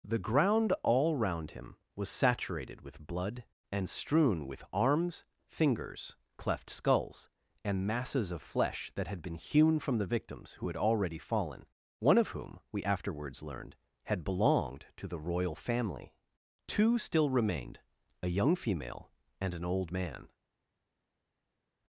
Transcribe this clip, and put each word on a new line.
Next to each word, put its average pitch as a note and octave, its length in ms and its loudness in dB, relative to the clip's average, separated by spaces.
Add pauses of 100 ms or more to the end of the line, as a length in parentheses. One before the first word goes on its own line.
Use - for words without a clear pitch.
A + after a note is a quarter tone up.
The G#2+ 160 0
ground F#3+ 640 4
all C#3+ 340 4
round F2 360 0
him A#1+ 260 -12 (180)
was G2+ 140 -2
saturated D#2+ 720 0
with C#2 240 -14
blood F#2+ 380 -4 (280)
and G2 160 0
strewn G#2 600 2
with C2+ 160 -8 (100)
arms, D3 520 0 (200)
fingers, F2+ 720 -2 (220)
cleft - 340 -4
skulls, - 580 0 (340)
and F#2+ 220 0
masses A2+ 460 0
of E2+ 100 -4
flesh - 540 -2
that F#2+ 120 -2
had F#2+ 140 -6
been E2+ 140 -6
hewn D#3 420 4
from B2+ 220 0
the G2 80 0
victims F2 460 -4
who - 140 -6
had E2+ 100 -4
already F#2 420 2
fallen, D#2+ 460 -2 (340)
one D3 180 6
of A#3 120 2
whom, G#1 300 -8 (120)
we G#2 120 -2
afterwards D2+ 600 -2
learned, B1 320 -10 (300)
had F#2+ 180 -2
belonged F#2+ 640 2 (100)
to - 100 -8
the E2 120 -6
royal F2 340 -2
family. G2 600 -4 (520)
Two A3+ 300 2
still D#3 320 2
remained F#2 500 0 (440)
a F2+ 40 0
young G2+ 280 4
female B1+ 560 -4 (280)
and F#2+ 140 -2
an E2+ 120 -4
old F2+ 280 0
man. D2 380 -4 (1700)